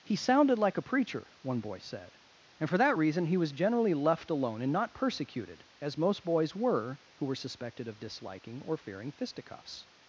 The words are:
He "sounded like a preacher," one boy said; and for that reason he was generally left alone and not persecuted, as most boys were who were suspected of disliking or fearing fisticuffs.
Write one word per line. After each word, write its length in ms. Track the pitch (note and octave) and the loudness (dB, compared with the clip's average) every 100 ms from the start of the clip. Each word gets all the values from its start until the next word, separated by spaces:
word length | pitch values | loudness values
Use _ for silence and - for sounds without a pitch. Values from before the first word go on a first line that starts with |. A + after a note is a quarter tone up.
He 120 | - | -2
"sounded 420 | G#3 - C4+ C#4+ A#3 | -2 4 6 6 6
like 200 | G#3 F3+ | 4 2
a 40 | |
preacher," 500 | - C4+ A#3 A#2+ - - | 0 0 0 -4 -8 -8
one 180 | C3 B2 | -2 -2
boy 180 | G#2+ F#2 | -2 -8
said; 400 | - G#2+ - - - - - - | -10 -12 -12 -20 -20 -20 -20 -6
and 100 | D3+ | 0
for 80 | F3+ | 4
that 200 | C4+ G#3 | 4 4
reason 300 | D#3 D#3+ E3 | 2 2 2
he 120 | F3+ | 2
was 140 | D#3+ | 2
generally 420 | C#3 G3 A#3+ A3+ | 0 2 4 2
left 360 | D3+ D3+ E3 - | 4 2 2 0
alone 320 | D3+ B2 A2 | -2 0 -2
and 100 | C3 | 0
not 220 | E3 A#3 | 0 -2
persecuted, 720 | - C4+ - C3+ B2+ F2+ E2+ - - | -2 -2 -2 -6 -8 -10 -14 -20 -8
as 160 | C#3+ C#3+ | -8 0
most 260 | F3 G3+ | 0 0
boys 320 | F3 E3 D#3 F#3+ | 0 0 0 0
were 440 | B3 D3+ A2+ C#3 - - | 0 0 -2 -10 -14 -6
who 80 | C3+ | -4
were 100 | C3 | -4
suspected 520 | B2+ - A#2+ - A#2 | -6 -8 -10 -8 -10
of 120 | G#2+ | -10
disliking 640 | A2 - G#2 F#2+ - B2 | -12 -12 -12 -12 -12 -12
or 160 | D#3+ D#3 | -6 -6
fearing 340 | - F#2+ A#2+ | -6 -10 -10
fisticuffs. 760 | - B3+ - - - - - - - | -8 -10 -10 -14 -16 -16 -18 -18 -20